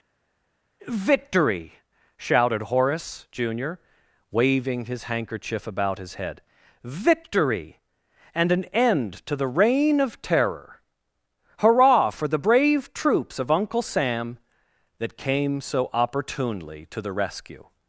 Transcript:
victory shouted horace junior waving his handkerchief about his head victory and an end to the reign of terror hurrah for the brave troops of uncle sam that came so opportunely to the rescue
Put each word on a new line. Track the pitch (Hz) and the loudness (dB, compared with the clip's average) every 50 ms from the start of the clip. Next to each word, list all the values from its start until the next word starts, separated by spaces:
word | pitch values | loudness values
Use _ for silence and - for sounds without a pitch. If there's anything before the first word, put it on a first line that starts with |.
| _ _ _ _ _ _ _ _ _ _ _ _ _ _ _ _ - - | _ _ _ _ _ _ _ _ _ _ _ _ _ _ _ _ -10 -6
victory | 240 208 190 240 285 - - _ - 185 156 120 101 85 82 80 - _ _ _ _ _ _ _ _ | -6 -4 2 2 0 0 0 _ 2 2 2 2 0 -2 -6 -12 -20 _ _ _ _ _ _ _ _
shouted | _ - - 151 123 120 120 117 104 | _ -2 2 4 4 4 4 0 -2
horace | 107 - 123 127 127 135 147 165 - - - - - _ | -2 0 0 2 2 2 0 -4 -8 -12 -14 -16 -18 _
junior | - - 123 113 113 117 127 156 180 - _ _ _ _ _ _ _ _ _ _ | -6 -4 -4 -2 -2 -4 -6 -8 -8 -12 _ _ _ _ _ _ _ _ _ _
waving | - 113 127 135 135 135 120 131 127 123 117 | 0 2 4 4 2 2 0 -2 -6 -6 -6
his | 110 123 117 - | -6 -8 -8 -4
handkerchief | - 117 117 113 - 113 107 - - 113 104 - | -4 -4 -4 -4 -6 -8 -10 -6 -6 -6 -6 -6
about | 113 95 104 101 98 95 95 | -6 -4 -2 -2 -2 -2 -4
his | 95 90 - | -8 -12 -10
head | - 95 85 76 - _ _ _ _ _ _ _ _ | -8 -8 -8 -8 -10 _ _ _ _ _ _ _ _
victory | - 120 135 170 220 339 320 320 - - - 202 156 135 113 92 78 78 - _ _ _ _ _ _ _ _ _ _ _ _ | -14 -12 -10 -2 2 2 2 2 -2 -2 0 0 2 2 0 -2 -6 -12 -18 _ _ _ _ _ _ _ _ _ _ _ _
and | 165 170 175 | 0 2 2
an | 175 180 185 | 2 0 0
end | - - 220 254 247 196 147 120 98 85 - _ | -2 -2 0 2 2 2 2 -2 -4 -8 -12 _
to | - 151 | -6 -2
the | 135 139 131 | -2 -2 -2
reign | 123 156 202 233 254 277 294 302 294 285 | 2 2 4 4 4 2 2 2 2 2
of | 277 240 - _ | 0 -2 -4 _
terror | - - 175 147 120 101 85 71 71 - - _ _ _ _ _ _ _ _ _ _ _ _ _ _ _ _ - | -4 0 2 2 2 0 -2 -6 -12 -20 -20 _ _ _ _ _ _ _ _ _ _ _ _ _ _ _ _ 2
hurrah | - 226 233 247 262 269 262 208 131 107 | 4 4 6 8 6 6 6 6 4 0
for | - - 151 143 | -2 -4 -2 -2
the | 151 147 | -2 0
brave | 131 202 233 254 285 294 294 285 - - _ | 2 4 4 4 4 4 0 0 -2 -6 _
troops | - - 302 247 160 120 _ - - | 0 2 2 2 2 0 _ -6 -6
of | 127 120 | 0 2
uncle | 151 180 214 - - 233 | 2 2 2 -2 -4 -6
sam | 233 - - 180 143 127 117 117 120 117 123 _ _ _ _ _ _ _ _ _ _ _ _ _ | -4 -2 -2 -2 0 0 -2 -2 -4 -6 -8 _ _ _ _ _ _ _ _ _ _ _ _ _
that | 113 113 - - | -8 -8 -8 -6
came | - 139 135 143 143 143 143 139 | -4 -2 0 0 0 0 -2 -4
so | - - - 135 127 - | -4 -2 -2 -2 -2 0
opportunely | - 117 120 - - 139 139 - - - 131 120 107 95 80 76 78 78 80 | 0 0 0 0 0 -6 -6 -6 -4 -4 -2 -2 -2 -6 -8 -10 -12 -14 -14
to | _ - 113 | _ -10 -6
the | 98 104 | -6 -4
rescue | 92 101 98 90 - - - - 80 - - _ _ _ _ | -2 -2 -2 -4 -4 -14 -16 -16 -18 -18 -18 _ _ _ _